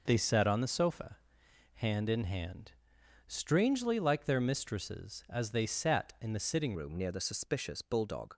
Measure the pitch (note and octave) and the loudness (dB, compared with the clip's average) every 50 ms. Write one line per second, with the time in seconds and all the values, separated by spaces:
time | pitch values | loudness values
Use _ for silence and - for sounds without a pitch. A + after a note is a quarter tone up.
0 | _ - A#2+ A2 - - B2 G#2+ G2+ G#2 G2+ A2 B2+ B2 - - E3+ F3 - - | _ 4 4 4 4 4 4 6 6 6 4 2 0 -2 2 2 2 2 2 -4
1 | - - - _ _ _ _ _ _ _ - - _ _ _ - - A2 G#2 G#2 | -14 -14 -14 _ _ _ _ _ _ _ -20 -20 _ _ _ -2 0 2 2 2
2 | G#2+ A2 A2 A2+ A2+ F2+ G2 F#2 E2+ E2+ F2 E2+ - - - _ _ _ _ _ | 2 2 2 0 0 -2 -2 -2 -4 -4 -8 -12 -16 -18 -20 _ _ _ _ _
3 | _ _ - - _ - - - - - D3 F3+ G#3+ C4 C#4 B3+ A#3+ A#3 A#3 A3+ | _ _ -20 -20 _ -12 -10 -10 0 2 4 4 4 4 2 2 0 0 0 2
4 | F3+ D3 D3 D3+ - - C3+ B2+ B2 B2+ C#3 - - - A#2 G2 - - F#2 F2 | 4 2 2 2 2 0 2 2 2 2 0 -2 -2 -4 -4 -6 -4 -6 -10 -10
5 | F2 G2+ - - - - - A#2+ A#2+ G#2 A2 A#2 A2 A2 - - - D#3+ D3+ G#2+ | -10 -12 -14 -16 -14 -6 -4 -4 -4 -2 0 0 0 0 -2 -2 2 2 2 2
6 | - - - _ - A2 A2 G#2 - - - D#3+ D3+ B2+ G2+ E2 D2 D2 D#2+ F2 | 0 -4 -14 _ -6 -4 -4 -4 -2 -2 -2 -2 -2 -2 -4 -4 -6 -6 -4 -4
7 | F#2 F2+ F2 F#2+ - - F#2+ - - _ D3 C3 - - D2 - - _ B2 A2+ | -4 -2 -4 -4 -6 -6 -6 -8 -4 _ -4 -4 -4 -8 -10 -10 -6 _ -2 -2
8 | A2 G#2 D#2+ A#1+ A1 - - | 0 -2 -6 -8 -8 -12 -14